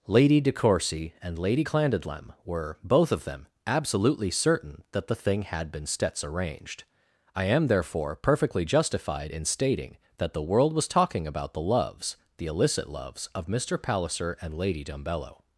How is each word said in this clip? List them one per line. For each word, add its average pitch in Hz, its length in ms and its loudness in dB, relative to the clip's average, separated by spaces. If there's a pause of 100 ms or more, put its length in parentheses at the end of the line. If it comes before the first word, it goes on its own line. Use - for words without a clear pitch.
Lady 143 340 8
De 139 100 2
Courcy 82 680 2
and 87 160 -6
Lady 104 260 0
Clandidlem 110 720 -2 (120)
were, 82 400 -6
both 139 280 4
of 87 120 -2
them, 73 240 -10 (180)
absolutely 117 640 0
certain - 640 0
that 98 160 -4
the 117 80 0
thing 101 260 0
had 82 300 -6
been 76 140 -8
stets - 360 -2
arranged. 80 640 -6 (500)
I 95 120 -2
am, 139 220 2
therefore, 82 460 0
perfectly 131 520 2
justified 82 680 -2
in 80 160 -6
stating 110 520 -2 (200)
that 85 160 -2
the 80 80 -2
world 120 320 2
was 156 140 -2
talking 90 400 0
about 73 260 -6
the 80 60 -4
loves, 85 560 0 (220)
the 82 100 -6
illicit 92 420 0
loves, 65 460 -10
of 82 120 -6
Mister 120 300 -2
Palliser 87 640 -2
and 78 160 -8
Lady 87 260 -2
Dumbello. 73 600 -8 (140)